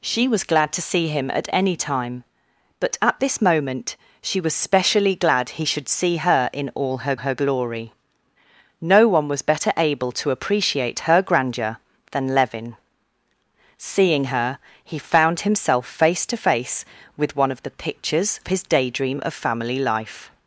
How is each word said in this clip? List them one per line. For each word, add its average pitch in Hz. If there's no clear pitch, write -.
She -
was 226
glad 156
to -
see 170
him 139
at -
any 185
time, 123
but -
at -
this 262
moment 147
she -
was 160
specially 196
glad 139
he 156
should 143
see 175
her 147
in 139
all 131
her 135
her 135
glory. 123
No 196
one 156
was 143
better -
able 139
to -
appreciate 147
her 170
grandeur 127
than 135
Levin. 117
Seeing 165
her, 127
he 156
found 165
himself 151
face 165
to 240
face 127
with 147
one 135
of 127
the -
pictures -
his 185
daydream 131
of -
family 117
life. 113